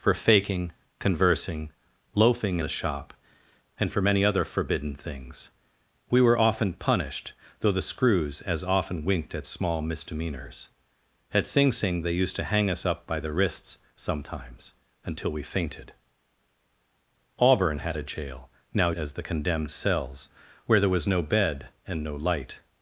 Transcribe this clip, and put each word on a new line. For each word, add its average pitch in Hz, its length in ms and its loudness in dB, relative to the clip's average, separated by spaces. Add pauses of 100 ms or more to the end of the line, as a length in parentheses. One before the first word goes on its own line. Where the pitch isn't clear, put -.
For 95 140 2
faking, 95 560 2 (260)
conversing, 85 720 0 (440)
loafing 107 460 4
the 71 80 -4
shop, 71 440 -6 (640)
and 104 140 0
for 107 100 0
many 101 220 4
other 95 220 2
forbidden 73 500 -2
things, 67 540 -10 (600)
we 127 120 6
were 117 180 6
often 110 320 2
punished, 85 640 -2 (260)
though 101 140 2
the 92 80 0
screws 87 580 0
as 85 240 -4
often 90 400 -2
winked 87 320 -2
at 73 100 -6
small 82 360 -2
misdemeanors. 78 880 -6 (640)
At 104 120 4
Sing 139 280 4
Sing 90 300 0
they 85 100 0
used 90 240 0
to 87 80 -4
hang 104 240 0
us 90 160 -4
up 85 200 -2
by 80 140 -4
the 76 140 -4
wrists - 460 -2 (140)
sometimes 71 840 -8 (280)
until 82 300 -4
we 76 100 -6
fainted. - 480 -4 (1500)
Auburn 95 420 4
had 78 180 -4
a 76 60 -4
jail, 69 440 -8 (260)
now 87 220 2
as 76 160 -4
the - 100 -8
condemned 80 520 -2
cells, 71 580 -2 (380)
where 110 120 6
there 95 160 4
was 82 100 0
no 95 160 2
bed 78 460 0 (180)
and 85 160 -4
no 76 140 -4
light. 76 460 -4 (200)